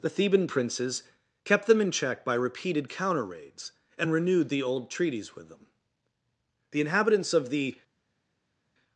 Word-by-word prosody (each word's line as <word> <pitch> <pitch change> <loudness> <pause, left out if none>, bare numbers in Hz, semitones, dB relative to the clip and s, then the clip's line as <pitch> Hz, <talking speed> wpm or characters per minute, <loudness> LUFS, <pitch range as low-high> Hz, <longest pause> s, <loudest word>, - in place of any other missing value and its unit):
The 160 - -1
Theban 190 +2 +3
princes 125 -1 -2 0.4
kept 205 0 +3
them 225 -1 +7
in 195 -4 +1
check 140 -6 -2
by 130 - +1
repeated 125 +4 -2
counter 185 +6 -1
raids, 455 -3 -14 0.3
and 170 -1 0
renewed 170 0 +2
the 140 -1 -1
old 125 -1 -3
treaties 125 - -4
with 85 - -18
them. 80 - -25 1.0
The 150 - -1
inhabitants 205 +4 +2
of 160 -7 +2
the 140 -4 -2
160 Hz, 145 wpm, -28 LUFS, 125-185 Hz, 1.0 s, them